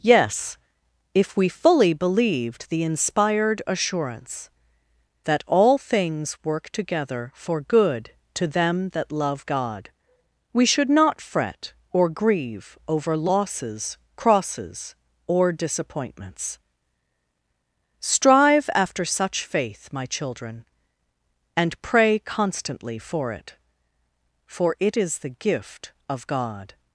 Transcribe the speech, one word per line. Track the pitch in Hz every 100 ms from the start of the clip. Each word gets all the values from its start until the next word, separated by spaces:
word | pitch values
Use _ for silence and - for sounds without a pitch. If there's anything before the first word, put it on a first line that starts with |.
"Yes; | 214 233 110 - - - _ _ _ _ _
if | 190 196 -
we | 180
fully | - 320 330 190
believed | 156 180 190 233 143 117 120 -
the | 165
inspired | 165 156 - - 208 214 214 214 -
assurance, | 185 - 180 139 113 - - - _ _ _ _ _ _ _
'That | - 151 -
all | 180 220 277
things | - 220 170 151 151 -
work | 160 156 -
together | - 180 165 139 123 120
for | - - 160
good | 143 233 196 120 110 _ _
to | - 170
them | 175 170 180 185
that | 165 -
love | 151 143 139
God,' | - 139 120 104 - _ _ _ _ _ _
we | 240
should | 247 - 277
not | 294 311 -
fret | - 165 113 - - _ _
or | 180 170
grieve | 156 220 196 123 104 - - -
over | 156 156
losses, | 156 156 196 196 - 120 107 - - _ -
crosses | 233 202 - - 87 - - - _ _ -
or | 180 180
disappointments. | 165 165 - 156 151 123 - 95 - - - _ _ _ _ _ _ _ _ _ _ _ _ _ _
Strive | - - 269 269 294 294 -
after | - 185 -
such | 170 - 190 -
faith, | - 170 120 98 -
my | 135 127
children, | - 139 120 113 113 - _ _ _ _ _ _ _ _
and | - 170 -
pray | - 233 220 214
constantly | - - 202 - - 131 120 113
for | - 165 123
it, | 101 - _ _ _ _ _ _ _ _ _ _
for | - 175 -
it | 202 226
is | 180 -
the | 143 127
gift | 214 139 - - - _ -
of | 131 -
God." | 139 120 104 98 _ _